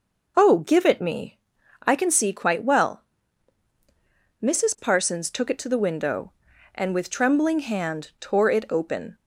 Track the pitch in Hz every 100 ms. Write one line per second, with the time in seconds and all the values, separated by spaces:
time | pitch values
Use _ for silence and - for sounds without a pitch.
0 | _ _ _ - 403 175 156 330 359 -
1 | 175 147 - _ _ _ _ _ - 277
2 | 370 - 202 190 175 170 240 277 165 -
3 | _ _ _ _ _ _ _ _ _ _
4 | _ _ _ _ 226 339 440 - - 185
5 | - 170 165 - 240 - 247 247 202 160
6 | 151 104 - _ _ _ - - 190 180
7 | 180 - 254 294 311 320 277 202 165 156
8 | - _ - 196 214 214 220 165 160 110
9 | 80 -